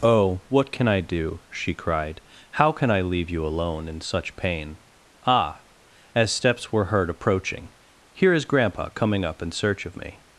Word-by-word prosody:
"Oh, 100 -5 +5
what 135 0 +3
can 125 - +1
I 100 -3 +4
do," 85 -2 -4
she - - -3
cried, 80 0 -3 0.3
"how 150 +1 +5
can 150 -4 0
I 100 -3 +4
leave 90 -2 -2
you 85 -2 -3
alone 80 0 -3
in 80 0 -10
such - - -4
pain? 80 -4 -4 0.5
Ah!" - - +3 0.5
as 115 -4 +4
steps 120 -1 +1
were 110 -2 +2
heard 95 -3 +1
approaching, 95 +3 -2 0.4
"here 185 -1 +5
is 155 -5 +2
grandpa 125 -10 +1
coming 105 -4 0
up 80 -2 -5
in 85 -1 -6
search 100 +3 -1
of - - -12
me." - - -14
95 Hz, 180 wpm, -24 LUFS, 85-115 Hz, 0.5 s, Oh